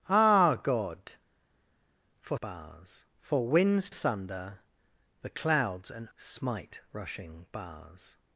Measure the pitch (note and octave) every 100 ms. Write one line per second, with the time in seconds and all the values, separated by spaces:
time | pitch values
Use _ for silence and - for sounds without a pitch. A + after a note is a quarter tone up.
0 | - G3+ A3 G3+ F3 A#2+ - A#2+ F#2+ E2
1 | - - _ _ _ _ _ _ _ _
2 | _ _ - C#3 G#2+ F2 D#2 D#2+ F2+ -
3 | _ _ - C#3 A#2+ D#3+ G3 G3+ F#3 -
4 | C#3+ G#2 F#2+ F#2+ F#2 G2 _ _ _ _
5 | _ _ - - D#3+ D3+ A2+ F#2 - A2+
6 | A2+ - - - C3 G#2+ - - _ A2
7 | F#2+ - E2+ D#2+ F2 G#2+ F2+ D#2 D#2+ E2+
8 | - - _